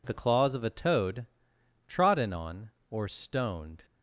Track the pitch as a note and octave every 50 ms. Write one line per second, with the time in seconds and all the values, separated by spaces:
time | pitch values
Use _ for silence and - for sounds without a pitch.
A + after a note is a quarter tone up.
0 | - - A2+ - - B2 A#2 B2 C#3 C3+ C3 B2+ A2+ A2+ - - - E3+ E3+ B2
1 | G2 F#2 G2 B2 A#2+ _ _ _ _ _ _ _ _ _ _ _ _ _ - -
2 | F#3 F3+ G3+ D#3 A#2+ G#2 F2+ E2+ E2 D#2+ E2+ F#2+ A2 A2 _ _ _ _ A2 A2
3 | G#2 G2 - - - - - C3 B2+ A2+ F2+ E2 D#2 D#2 D#2+ D#2+ - _ _ _